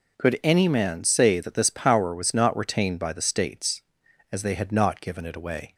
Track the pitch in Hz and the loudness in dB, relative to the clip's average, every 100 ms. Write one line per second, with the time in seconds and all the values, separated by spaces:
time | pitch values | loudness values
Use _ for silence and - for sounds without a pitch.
0 | _ - 131 123 156 175 185 131 95 85 | _ 0 0 2 2 4 4 2 0 -2
1 | - - 117 90 87 - - - 139 113 | -2 4 4 4 -2 -2 -2 0 2 4
2 | 90 87 87 113 117 - - - 98 85 | 2 -4 -2 2 2 0 -4 -2 -2 -2
3 | 82 87 - - 82 - - - _ _ | -6 -4 -4 -2 -4 -4 -6 -6 _ _
4 | _ _ _ 98 104 92 95 104 101 - | _ _ _ -6 -4 -4 -2 2 2 0
5 | - 90 85 82 85 80 - | -10 -8 -10 -10 -8 -8 -8